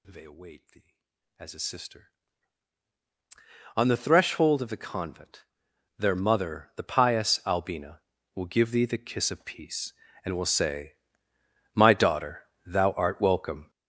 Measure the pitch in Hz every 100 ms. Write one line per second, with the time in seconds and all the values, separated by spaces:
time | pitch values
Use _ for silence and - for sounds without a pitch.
0 | - 87 78 76 90 73 _ - _ _
1 | _ _ _ _ 80 78 - 87 - -
2 | _ _ _ _ _ _ _ _ _ _
3 | _ _ _ - _ - - - 123 117
4 | 147 165 180 - 156 147 117 107 - 101
5 | 82 67 76 - _ _ _ _ _ -
6 | 104 92 101 110 87 78 - - - -
7 | 123 113 107 - 101 90 82 82 71 78
8 | _ _ _ - 90 113 117 120 120 117
9 | - 104 - - - - 76 - - _
10 | _ - 95 90 90 - 82 71 71 _
11 | _ _ _ _ _ _ _ 107 110 104
12 | 95 76 73 - _ _ - 95 98 92
13 | 90 85 98 92 - 76 76 _